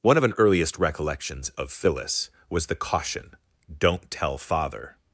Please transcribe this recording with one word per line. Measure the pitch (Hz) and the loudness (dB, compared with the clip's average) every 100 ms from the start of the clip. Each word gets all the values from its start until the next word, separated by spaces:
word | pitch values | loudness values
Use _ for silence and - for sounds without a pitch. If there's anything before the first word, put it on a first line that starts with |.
One | 110 151 | 6 6
of | |
an | 123 104 | 4 4
earliest | 107 90 80 - | 4 6 2 0
recollections | 82 76 76 73 - 67 65 - | -2 0 -6 -6 -10 -10 -10 -8
of | 65 | -10
Phyllis | - - 65 60 - - _ _ | 0 0 0 -4 -6 -8 _ _
was | 85 - | -4 -4
the | 82 | -6
caution, | - 85 - - - - _ _ _ | -2 -4 -4 -10 -12 -20 _ _ _
"Don't | 78 87 87 - | 0 2 2 -8
tell | - 78 69 | -4 -4 -4
father!" | - 82 76 53 58 _ _ | -2 -2 -2 -6 -16 _ _